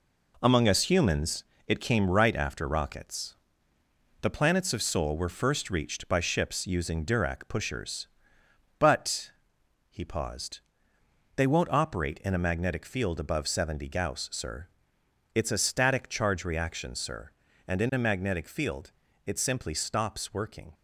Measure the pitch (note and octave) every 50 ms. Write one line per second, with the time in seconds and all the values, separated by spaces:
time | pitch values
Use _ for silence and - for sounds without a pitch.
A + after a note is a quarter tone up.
0 | _ _ _ _ _ _ _ - - B2 B2+ A#2+ A#2+ G#2+ F#2 - - - F3 F#3+
1 | D#3 G2 D2+ C#2+ D#2 D#2+ - - - _ _ _ _ - G#2+ - - - B2 A2
2 | G2 F#2 F2+ G#2 A2+ A#2 - D2+ D2 C#2 - - D#2 C2+ D2+ D#2 C#2+ - - B1+
3 | - - - - - - - _ _ _ _ _ _ _ _ _ _ _ _ _
4 | _ _ _ _ - G#2+ - - D3+ D#3 F3 F#3+ F#3 - - G#2+ - - - F#2+
5 | D#2 D2 D2+ D#2 F2+ F2 - - B2 B2+ D3 D3 - - F#2 E2 C#2+ - - -
6 | - - F#2+ F2 F2 - - A2 F2 - - - - G2+ F2+ F2 E2+ - E2 E2
7 | D#2+ D#2 A#2 A#2 F2 C2+ C2+ - - _ - G#2+ - - - A#1 G1+ - - -
8 | - _ _ _ _ _ _ _ _ _ _ _ _ _ _ _ D3 D3+ C3 -
9 | - - - - - - _ _ _ _ _ _ _ _ _ _ _ _ _ -
10 | E2+ - - D#2+ C2+ A#1+ A#1+ B1+ - - - - _ _ _ _ _ _ _ _
11 | _ _ _ _ _ _ _ - C3+ C3+ C#3+ E3 F3 - - C#3+ D#3 D#3 - F#2+
12 | D2+ C#2 D2 - - G2 F#2+ F2 F2 F2 E2+ E2 F2+ F2+ E2+ E2 - - - C3
13 | A#2+ F2+ E2 D#2 D#2 D2+ E2+ D#2 D2 - - G2 F2 D2+ D#2 C#2+ C#2+ C#2 D2 F2+
14 | F2+ D2+ B1 - - - - - - B1+ A1+ C#2 E2+ _ _ _ _ _ _ _
15 | _ _ _ _ _ _ _ A2+ A2 - A2+ F#2+ - - - - B2+ C3 C3+ B2
16 | - _ - - A2 G#2 G2 F2 - F2+ D#2+ D#2+ E2 D#2+ - - - B1+ A#1+ -
17 | - - A#1+ A1 G#1+ - _ _ _ _ _ _ _ - F#2 F#2 A2 B2+ C3+ B2
18 | A#2 A2+ G2+ F#2 F#2 G2+ F#2+ E2+ - - - - D3+ A2 C#2 C#2 - - _ _
19 | _ _ _ _ _ - G#2 - - - B2+ B2+ - F2 D#2 - - - - A2
20 | A2 G#2 - - - - - G2 A2 G#2+ - - G2+ E2+ D#2+ _